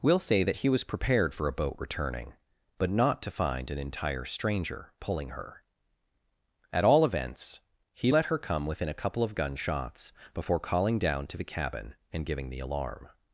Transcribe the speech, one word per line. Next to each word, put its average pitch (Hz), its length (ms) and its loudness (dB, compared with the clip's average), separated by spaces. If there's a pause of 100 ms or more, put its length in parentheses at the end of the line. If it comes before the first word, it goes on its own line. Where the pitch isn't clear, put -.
We'll 170 180 6
say 98 240 4
that 92 160 2
he 139 120 2
was 131 140 4
prepared 101 500 2
for 76 140 0
a 71 40 2
boat 71 260 -2
returning, 64 560 -4 (440)
but 92 120 0
not 117 340 2
to - 80 -4
find 65 400 -2
an 69 80 -2
entire 69 460 -4
stranger - 720 -2
pulling 76 300 -2
her. - 340 -12 (1080)
At 87 120 2
all 147 200 8
events, 69 580 -2 (320)
he 127 180 2
let 151 160 4
her 160 120 -2
come 76 300 -2
within 78 220 -2
a 76 60 -4
couple - 280 -2
of 107 120 -2
gunshots 69 760 -4 (220)
before 85 260 0
calling 101 400 2
down 71 280 0
to - 100 -6
the - 80 -4
cabin 57 500 -6 (160)
and 80 140 -4
giving 67 240 -4
the 64 100 -8
alarm. 65 480 -6 (280)